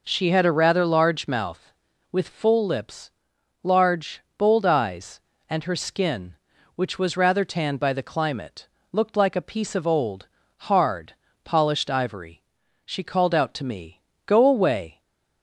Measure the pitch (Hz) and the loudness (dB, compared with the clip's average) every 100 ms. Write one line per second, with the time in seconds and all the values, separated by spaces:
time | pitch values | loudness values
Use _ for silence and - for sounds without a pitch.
0 | - - 175 185 175 151 165 175 175 160 | -6 -2 2 4 4 4 4 4 2 2
1 | 165 160 - 123 95 82 _ _ _ _ | 2 0 -4 -4 -4 -8 _ _ _ _
2 | _ 185 - - 220 226 202 127 104 - | _ -6 -6 -2 0 2 0 -4 -6 -18
3 | - _ _ _ _ _ 180 185 180 175 | -20 _ _ _ _ _ 0 4 4 0
4 | - - _ _ 208 226 190 147 107 87 | -6 -18 _ _ 2 4 4 2 0 -6
5 | - - _ _ _ 160 175 170 - - | -14 -20 _ _ _ -6 -4 -6 -6 -2
6 | 180 110 87 - _ _ _ - 180 - | -2 -2 -8 -18 _ _ _ -6 -6 -2
7 | 185 180 180 190 190 175 151 139 143 131 | -4 2 2 2 -2 -2 -4 -2 -2 -2
8 | - 165 156 123 78 - - _ _ 196 | -6 -4 -2 -4 -10 -18 -20 _ _ -4
9 | 226 208 196 185 - 220 208 190 165 160 | -2 0 0 0 -6 -8 -6 -4 0 0
10 | 117 95 - _ _ _ - 196 139 90 | -2 -8 -18 _ _ _ 0 2 2 -4
11 | 82 _ _ _ - 165 151 147 - 135 | -12 _ _ _ -2 0 2 -2 -2 -4
12 | 123 101 82 82 _ _ _ _ - - | -4 -8 -14 -18 _ _ _ _ -12 -10
13 | 175 190 180 165 131 - 131 98 82 _ | -4 0 2 2 0 -4 -8 -8 -12 _
14 | _ _ - 214 262 254 170 110 82 _ | _ _ 2 4 4 4 2 0 -6 _
15 | _ _ _ _ | _ _ _ _